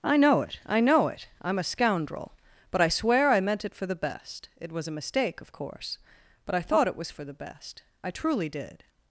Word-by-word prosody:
"I 290 - +3
know 285 -1 +7
it, - - -8
I 215 +2 +2
know 280 +6 +6
it! - - -13 0.2
I'm 185 +2 -1
a - - -2
scoundrel. 185 - -1 0.4
But 185 - +1
I 170 - +7
swear 240 - +4
I 230 - +6
meant 205 +2 -2
it 210 - -8
for 195 - -6
the 190 0 -4
best. 150 -4 -8
It 170 0 -11
was 165 -1 -6
a 155 -1 -7
mistake, 260 - -2
of - - -19
course, - - -9 0.5
but 200 - -3
I 180 - +1
thought - - +3
it - - -3
was 165 +1 -8
for 145 - -12
the 145 - -12
best, 140 - -14 0.2
I - - -4
truly 275 - -2
did." 145 -2 -11
190 Hz, 230 wpm, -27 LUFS, 165-240 Hz, 0.5 s, know